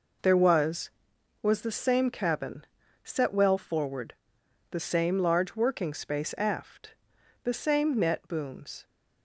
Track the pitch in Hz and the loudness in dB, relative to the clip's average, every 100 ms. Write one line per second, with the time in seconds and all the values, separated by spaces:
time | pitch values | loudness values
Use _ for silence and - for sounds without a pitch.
0 | _ _ 185 185 180 160 151 170 - _ | _ _ 2 6 6 6 2 -4 -12 _
1 | _ _ _ _ 208 214 226 - - 247 | _ _ _ _ 0 0 -2 -4 0 2
2 | 262 - 175 156 135 156 - _ _ _ | 0 0 -2 0 -4 -10 -18 _ _ _
3 | - - 254 202 196 190 - 160 143 135 | -8 -2 0 4 4 2 0 -2 -2 -4
4 | 117 - _ _ _ _ _ 170 - 170 | -8 -14 _ _ _ _ _ -8 -2 0
5 | 170 190 175 170 180 220 240 254 165 151 | 0 0 2 2 0 -2 -2 -2 -6 -6
6 | - 147 - - 214 156 - - - _ | -6 -4 -4 -2 -2 -2 -8 -20 -20 _
7 | _ _ _ _ - 240 311 294 302 247 | _ _ _ _ -6 -4 0 0 2 0
8 | 165 165 _ 160 143 131 - - - _ | 0 -2 _ -6 -6 -10 -14 -18 -20 _
9 | _ _ | _ _